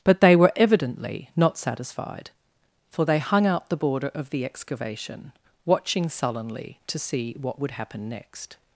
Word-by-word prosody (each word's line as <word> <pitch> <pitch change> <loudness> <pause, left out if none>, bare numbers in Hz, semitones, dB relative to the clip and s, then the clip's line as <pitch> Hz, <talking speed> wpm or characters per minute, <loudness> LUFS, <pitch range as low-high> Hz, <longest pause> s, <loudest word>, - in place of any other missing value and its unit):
But 190 -1 +5
they 180 -2 +11
were 175 +1 +8
evidently 185 - +1
not 165 -1 +3
satisfied, 125 0 -8 0.6
for 160 - -1
they 155 -1 +3
hung 200 +6 +3
out 185 -3 0
the 175 - -1
border 140 -2 -2
of 150 -3 -8
the 135 -4 -4
excavation, 115 -5 -9 0.3
watching 180 -1 +1
sullenly 115 -5 -6
to - - -4
see 125 -6 -5
what 130 0 -7
would 140 -1 -4
happen 110 -2 -10
next. 115 -3 -13
140 Hz, 160 wpm, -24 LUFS, 125-175 Hz, 0.6 s, they